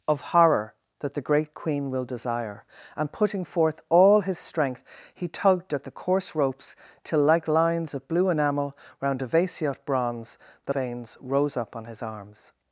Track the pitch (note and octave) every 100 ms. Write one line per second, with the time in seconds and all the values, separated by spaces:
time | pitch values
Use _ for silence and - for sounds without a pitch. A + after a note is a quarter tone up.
0 | - D3 - E3+ E3 B2 G#2+ _ _ _
1 | C#3+ - - D3 D#3 - E3 C#3+ C#3 C3
2 | B2+ B2 B2 A#2+ A2 G2+ _ - - -
3 | D3+ - G#3 G3 F3+ F3 D#3+ D3+ _ E3+
4 | G3 G#3 F3+ F3 - - C#3 B2+ - -
5 | - _ E3+ - G3 F#3 - C#3 - -
6 | - F#3+ - D#3 C3+ C3 - - - -
7 | - D#3 D3 E3 D#3+ D#3 E3 E3+ D#3+ C#3
8 | _ E3 F#3+ D#3 D3 C#3+ C#3+ - - _
9 | C#3 C3 B2+ D#3+ F#3 - D3 C3+ - C3+
10 | B2 A#2+ A2+ - - - - C3+ B2+ A#2+
11 | A#2 - C3 C#3 D3 C3 A2+ A#2 A2+ A2
12 | A2+ G#2+ G2+ G#2+ - _ _